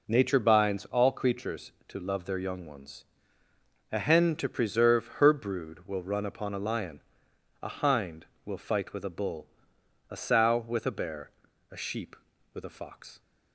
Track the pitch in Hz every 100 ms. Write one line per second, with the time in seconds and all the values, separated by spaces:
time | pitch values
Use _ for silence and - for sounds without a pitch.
0 | - 113 123 131 110 107 104 101 - 123
1 | 127 131 131 120 95 80 - _ - 101
2 | 90 98 87 95 92 92 82 69 69 -
3 | _ _ _ _ _ _ _ _ _ 110
4 | 101 165 170 156 131 - 110 113 120 120
5 | - - 147 151 104 92 80 78 90 95
6 | 90 101 101 - 104 101 104 113 90 76
7 | _ _ _ _ _ _ - - 147 127
8 | 92 80 - _ - 95 - 104 95 101
9 | 95 87 98 80 - _ _ _ _ _
10 | _ 101 - 117 113 120 113 117 131 104
11 | 87 76 71 _ _ _ _ 92 - 120
12 | 87 - _ _ _ 95 87 - 78 -
13 | - - _ _ _